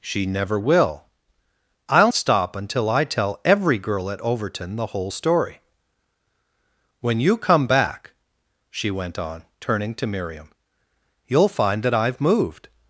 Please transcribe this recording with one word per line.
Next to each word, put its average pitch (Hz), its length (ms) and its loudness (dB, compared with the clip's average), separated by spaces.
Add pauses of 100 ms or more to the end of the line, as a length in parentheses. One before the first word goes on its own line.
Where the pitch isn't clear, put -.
She - 240 -4
never 98 340 -2
will. 113 460 2 (800)
I'll 190 260 6
stop 98 420 0
until 107 340 -2
I 135 160 2
tell 101 380 -2
every 175 360 4
girl 98 320 -2
at 101 100 -8
Overton 104 540 -4
the 113 120 -4
whole 95 240 -4
story. 151 520 -2 (1400)
When 117 220 0
you 190 160 4
come 160 300 2
back," 120 460 0 (560)
she - 220 -4
went 92 260 -6
on, 80 280 -8 (160)
turning 107 340 -2
to - 120 -6
Miriam, 85 440 -8 (760)
"you'll 170 220 4
find 104 340 0
that 120 120 0
I've 117 240 0
moved. 165 500 0 (200)